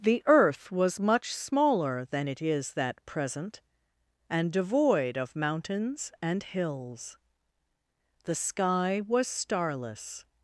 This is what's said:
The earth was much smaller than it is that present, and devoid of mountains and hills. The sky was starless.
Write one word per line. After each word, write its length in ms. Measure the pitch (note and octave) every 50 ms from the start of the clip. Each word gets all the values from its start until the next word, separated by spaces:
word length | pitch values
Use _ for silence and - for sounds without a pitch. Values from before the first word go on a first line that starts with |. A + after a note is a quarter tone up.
The 220 | G#3 A3 A#3 - _
earth 460 | - D4+ D4+ G#3+ E3 - - - -
was 280 | F#3 F3+ F#3 F#3 - -
much 320 | G3 G#3 A3+ A#3+ - -
smaller 720 | - - - - C4+ C#4 D4 D4 C4 F#3 D#3 C3+ B2+ B2+ B2+
than 220 | - - C#3+ C#3
it 140 | C#3 C3+ -
is 320 | D#3+ D#3+ D#3 C#3+ C3 - -
that 320 | D3+ C3+ B2 A#2+ - _
present, 560 | - - D#3+ C#3+ C3 - C#3+ E3 G#3+ - - _ _ _ _ _ _ _ _ _ _ _ _ _ _
and 200 | E3 E3 E3+ E3+
devoid 680 | D#3+ F#3+ F#3 F#3 A#3 C#4+ D4+ C#4+ G#3+ D#3 C3 B2 A#2+
of 180 | C3+ C3 - _
mountains 760 | D#3 D3+ D3+ D#3 E3 - - G3 G3+ G#3+ B3 C#4 - - - - _
and 200 | - E3 F3 G3
hills. 760 | - - - F#3+ F3 D#3+ C#3+ C3+ B2+ B2 A#2+ A2+ - - - _ _ _ _ _ _ _ _ _ _ _ _ _ _ _ _ _ _ _ _ _ _
The 120 | - E3
sky 680 | - - - - - F#3+ F#3 F#3 F3+ F3+ F#3 G3 G#3 G3+
was 220 | G#3 A#3 B3 B3+
starless. 960 | - - - - - A3 F3+ E3+ D#3+ C#3+ C3 B2 A2+ G#2+ - - - - - - _ _ _